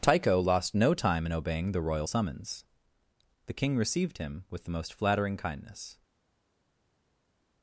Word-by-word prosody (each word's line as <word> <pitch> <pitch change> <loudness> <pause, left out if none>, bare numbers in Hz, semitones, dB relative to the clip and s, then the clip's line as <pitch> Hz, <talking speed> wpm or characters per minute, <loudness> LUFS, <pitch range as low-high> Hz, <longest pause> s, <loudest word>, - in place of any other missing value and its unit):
Tycho 90 - +5
lost 90 0 +2
no 115 +11 +5
time 85 - +1
in - - -3
obeying 80 +4 -2
the 90 - 0
royal 80 -1 -2
summons. 100 - -3 0.8
The - - -6
King 135 0 0
received 155 +10 0
him 80 +3 -8
with 90 - -10
the 85 - -10
most 85 0 -5
flattering 100 -1 +1
kindness. 80 -7 -9
90 Hz, 140 wpm, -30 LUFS, 80-100 Hz, 0.8 s, Tycho